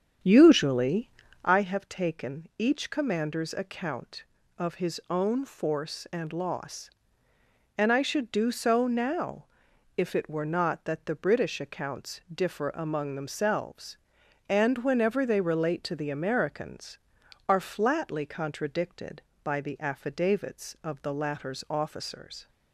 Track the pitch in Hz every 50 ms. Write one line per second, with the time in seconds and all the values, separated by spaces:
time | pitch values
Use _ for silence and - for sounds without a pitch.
0 | _ _ _ _ - 185 202 254 320 339 269 - - 139 131 123 123 131 160 214
1 | 254 _ _ - - - - _ - 175 180 202 208 175 196 196 - _ - -
2 | 185 170 156 - - 123 139 160 165 - _ - 214 254 294 - - - - 302
3 | 294 254 180 165 151 151 151 165 160 160 - - 190 _ - - 190 160 135 117
4 | - _ - - - _ _ _ _ _ _ - 175 170 - - 180 170 165 -
5 | _ - 170 180 190 208 233 262 277 - - - - 156 151 143 151 160 - -
6 | - - - 170 165 151 160 170 180 180 151 - - - - - - - _ _
7 | _ _ _ _ _ _ _ _ _ _ _ _ _ _ _ - 208 220 233 254
8 | 277 - - 302 247 - - 208 220 247 233 - - 247 226 240 247 247 233 233
9 | 233 262 320 359 247 - 143 147 - _ _ _ _ _ _ _ _ _ _ -
10 | 180 - - 175 - - 151 156 151 151 165 180 175 165 151 - _ - 160 -
11 | _ - 160 - - 180 220 247 214 156 - - 143 _ - - 147 139 131 -
12 | - - - - _ - 165 - 185 170 - - 147 139 - - 160 156 156 151
13 | 147 143 139 139 139 135 - - 208 214 202 147 117 - - - - - - _
14 | _ _ _ _ _ _ _ _ _ - 196 202 214 233 262 240 233 277 262 240
15 | 220 226 226 269 269 240 214 202 185 165 160 165 160 165 175 - - - 175 143
16 | 156 147 143 139 165 196 240 240 175 143 - - 85 69 64 - - - - _
17 | _ _ _ _ _ _ - _ _ - 190 190 - - - - 208 247 294 330
18 | - - 156 151 147 - - - 160 151 147 - 160 147 - 170 175 - - -
19 | - - - - _ _ _ _ _ 151 143 143 139 147 135 - 156 143 139 -
20 | - 143 139 - 175 190 208 196 - - - - - - - _ - 160 147 139
21 | - 147 143 143 151 147 147 139 - 135 131 - - _ 156 151 151 151 - -
22 | - - - - - - - - - _ _ _ _ _